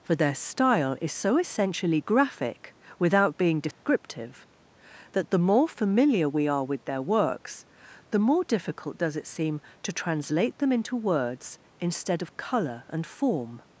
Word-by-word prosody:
For 170 - +1
their 155 -3 +2
style 150 - +2
is 165 -3 -4
so 205 +8 +2
essentially 190 - 0
graphic 275 - 0 0.2
without 195 -2 +4
being 165 -4 +2
descriptive 155 - -4 0.6
that 190 -4 -1
the 190 - +3
more 205 - +5
familiar 215 - +3
we 150 +1 +1
are 140 -2 0
with 135 -2 -5
their 135 -1 -4
works 210 +7 -1 0.4
the 210 - +2
more 285 - +4
difficult 195 - -4
does 165 -3 -1
it 150 - -6
seem 155 -2 -3 0.2
to 195 - -4
translate 160 - -1
them 280 -2 +2
into 245 0 0
words 150 - -2 0.2
instead 175 0 -2
of 175 - -13
colour 150 - -3
and 165 +1 -4
form. 130 - -3
175 Hz, 150 wpm, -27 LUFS, 150-220 Hz, 0.6 s, more